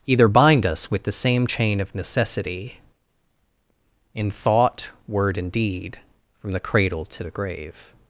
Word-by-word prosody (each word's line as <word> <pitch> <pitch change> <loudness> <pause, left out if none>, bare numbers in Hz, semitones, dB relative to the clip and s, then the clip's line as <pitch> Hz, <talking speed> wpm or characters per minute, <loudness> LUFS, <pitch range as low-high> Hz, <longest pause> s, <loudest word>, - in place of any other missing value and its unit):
Either 125 -3 +5
bind 145 +4 +5
us 80 - +2
with 100 -1 -4
the 105 - -4
same 125 +2 +4
chain 110 -4 -1
of 95 - -8
necessity, 90 +7 +1 1.3
in 105 -1 -5
thought, 110 +4 0 0.2
word 100 -3 -3
and 90 0 -7
deed, 105 -5 -5 0.4
from 100 - -10
the 95 - -5
cradle 95 -8 -2
to - - -12
the - - -12
grave. 90 -6 -11
105 Hz, 150 wpm, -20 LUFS, 95-115 Hz, 1.3 s, Either